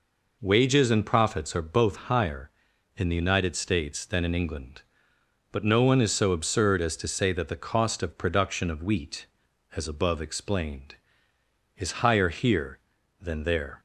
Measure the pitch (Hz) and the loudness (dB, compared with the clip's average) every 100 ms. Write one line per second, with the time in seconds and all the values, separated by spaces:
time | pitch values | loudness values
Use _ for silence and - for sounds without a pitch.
0 | _ _ _ _ 98 104 131 143 123 110 | _ _ _ _ 2 4 6 4 4 2
1 | 104 117 107 80 73 90 80 120 113 - | 4 2 2 -2 -4 -6 0 2 2 -2
2 | - 123 90 69 69 _ _ _ _ - | -2 0 0 -4 -14 _ _ _ _ -4
3 | 90 85 87 98 90 - - 90 73 - | -2 0 2 2 0 -4 -2 -2 -2 -10
4 | - 90 85 87 85 76 67 - _ _ | -4 -2 0 -2 -2 -6 -12 -20 _ _
5 | _ _ _ _ _ 104 104 113 131 131 | _ _ _ _ _ -4 2 4 4 4
6 | 107 - 101 87 - - 104 95 82 - | 2 2 2 2 0 2 2 2 0 -4
7 | - - 95 85 78 - - 113 113 - | -8 -2 -2 0 -4 -8 -2 0 0 -2
8 | 87 - 92 98 95 - 87 76 87 101 | -6 -4 0 0 0 -2 -4 -4 -2 -2
9 | 71 - - _ _ _ _ - 80 76 | -4 -14 -16 _ _ _ _ -8 -8 -2
10 | 90 80 78 - - 98 80 69 69 - | -2 -2 -6 -10 -4 -4 -4 -8 -16 -20
11 | _ _ _ _ _ _ _ _ 95 - | _ _ _ _ _ _ _ _ -8 0
12 | 120 110 90 80 127 90 67 - _ _ | 2 4 2 0 0 0 -2 -14 _ _
13 | _ _ 87 78 78 82 69 - | _ _ -8 -4 0 -2 -2 -12